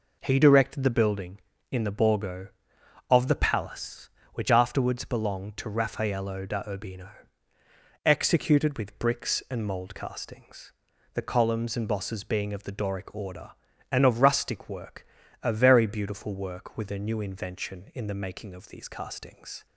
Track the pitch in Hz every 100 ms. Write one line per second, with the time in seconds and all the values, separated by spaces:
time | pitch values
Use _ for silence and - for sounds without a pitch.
0 | _ _ - 135 143 139 131 - 131 120
1 | 107 101 90 95 _ _ _ 127 107 104
2 | 110 107 101 90 98 _ _ _ _ -
3 | _ 123 131 151 - 98 85 - - -
4 | - _ _ - 107 117 120 - 123 123
5 | - 117 107 95 98 107 113 104 107 -
6 | 110 95 98 95 98 104 107 98 101 92
7 | 92 - _ _ _ _ _ _ _ _
8 | 156 151 - 160 - 147 151 143 101 -
9 | 120 117 - - - 123 104 95 92 -
10 | 107 - - - _ - - _ _ _
11 | _ - - 123 113 113 117 123 110 101
12 | - 107 - 107 104 101 - 98 98 95
13 | - 110 95 87 85 - _ _ _ 131
14 | 135 117 135 - - 110 - 95 90 -
15 | _ _ _ _ 123 110 127 127 110 107
16 | 101 98 - 98 95 90 - - 101 101
17 | 104 110 101 95 92 90 - 90 95 131
18 | 104 98 95 - 101 90 - - - -
19 | 92 - - - - - _